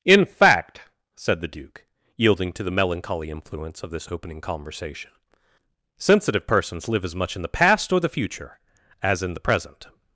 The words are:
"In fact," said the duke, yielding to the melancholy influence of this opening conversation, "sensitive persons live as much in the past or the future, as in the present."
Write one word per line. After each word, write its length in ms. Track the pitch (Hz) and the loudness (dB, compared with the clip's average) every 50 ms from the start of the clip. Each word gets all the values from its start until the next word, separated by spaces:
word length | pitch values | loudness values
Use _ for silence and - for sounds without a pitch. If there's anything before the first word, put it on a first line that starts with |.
| _ | _
"In 200 | - 190 202 185 | 6 6 6 6
fact," 560 | - - _ 202 180 113 85 - - _ - - _ _ _ _ _ _ | 2 4 _ 6 6 6 4 0 -8 _ -20 -20 _ _ _ _ _ _
said 260 | - - - 95 82 | -6 -2 -2 -2 -2
the 60 | 82 | -2
duke, 380 | 80 - 76 67 - _ - _ _ _ _ _ _ _ | -10 -10 -12 -16 -16 _ -20 _ _ _ _ _ _ _
yielding 360 | - 113 110 101 90 95 90 87 | 2 4 4 4 4 0 -6 -4
to 100 | - 104 | -6 -6
the 80 | 92 | -2
melancholy 580 | 90 95 95 90 87 85 - - 95 82 80 78 | 0 0 0 0 0 -4 -4 -6 -6 -6 -4 -8
influence 540 | 78 78 - - - 76 78 82 80 - - | -10 -12 -12 -12 -12 -10 -10 -10 -10 -12 -12
of 80 | 87 | -10
this 200 | 80 80 - - | -10 -10 -8 -8
opening 300 | 87 82 - 85 78 78 | -10 -10 -10 -12 -14 -10
conversation, 720 | - - 85 80 73 78 - - 87 78 71 - - - _ _ _ _ _ _ _ _ _ _ _ _ _ _ _ _ _ | -8 -8 -8 -8 -8 -12 -12 -10 -10 -10 -10 -12 -16 -18 _ _ _ _ _ _ _ _ _ _ _ _ _ _ _ _ _
"sensitive 520 | _ - - 202 208 - - 107 101 - | _ 4 4 4 4 4 0 -2 -2 0
persons 420 | - 117 98 87 - 90 85 - - | 2 2 2 2 -2 -10 -8 -4 -2
live 160 | 113 104 90 | -2 -2 -2
as 80 | 87 80 | -4 -4
much 220 | 90 90 - - | -4 -4 -4 -4
in 80 | 98 85 | -8 -8
the 140 | - - | -6 0
past 360 | - 170 185 220 202 - - 185 | 2 4 4 4 2 0 -2 0
or 60 | 180 | 0
the 100 | 160 156 | 0 -2
future, 500 | - 151 110 - - - - - - _ _ _ _ _ _ _ _ _ - | -2 -4 -4 -4 -6 -12 -14 -16 -18 _ _ _ _ _ _ _ _ _ 0
as 180 | 98 98 90 | 0 0 0
in 140 | 92 90 85 | -2 -6 -6
the 100 | 78 - | -4 0
present." 400 | - 117 117 - - - _ - - _ _ _ _ _ | 0 0 0 0 -8 -20 _ -20 -20 _ _ _ _ _